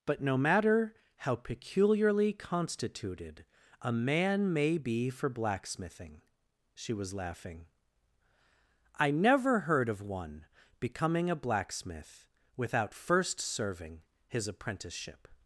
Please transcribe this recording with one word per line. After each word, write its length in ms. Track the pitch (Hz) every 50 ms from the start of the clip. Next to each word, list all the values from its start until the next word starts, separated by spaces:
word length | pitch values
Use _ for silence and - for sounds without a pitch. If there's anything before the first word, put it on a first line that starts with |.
| _
"But 160 | - 147 -
no 160 | 135 135 135
matter 580 | 131 135 151 175 214 214 214 220 226 226 220 - _ _ _ _
how 180 | _ - 139 120
peculiarly 960 | - _ - 123 - - - - 190 196 208 214 208 214 214 208 208 208 214 202
constituted 1120 | - - - 175 175 170 151 - - - - - - - 98 90 85 85 80 76 - - _ _ _ _ _ - _
a 100 | - 123
man 640 | 117 117 117 131 147 165 185 196 196 196 202 190 165
may 240 | 147 143 156 165
be 340 | 165 127 123 113 117 123 131
for 200 | 127 - - 143
blacksmithing," 920 | 120 117 113 107 98 92 - - - - 95 85 - - 87 76 76 78 _ _ _ _ _ _ _ _ _ _ _
she 180 | - - - 117
was 200 | 101 101 92 98
laughing, 540 | 98 90 87 87 - - 95 82 82 80 _ _ _ _ _ _ _ _ _ _ _ _ _ _ _ _ _ _ _ _ _ _ _ _ _ _
"I 160 | - 151 143
never 500 | 143 156 190 233 269 277 240 269 254 214
heard 280 | 151 156 160 135 123 117
of 120 | 107 98
one 440 | 104 101 98 92 87 76 76 78 78 _ _ - _ _ _ _
becoming 500 | - 120 - - 165 160 165 170 175 175
a 60 | 175
blacksmith 920 | 147 - 123 113 101 90 - - - - 90 85 78 76 - - - - _ _ _ _ _ _
without 380 | - 123 113 - 123 107 - -
first 460 | - - - 175 185 180 - - -
serving 640 | - - - - 110 101 92 87 85 78 82 85 - _ _ _ _
his 200 | _ - 120 101
apprenticeship." 800 | 104 90 _ - - 101 - - 87 - - - - 73 _ _ - - _ _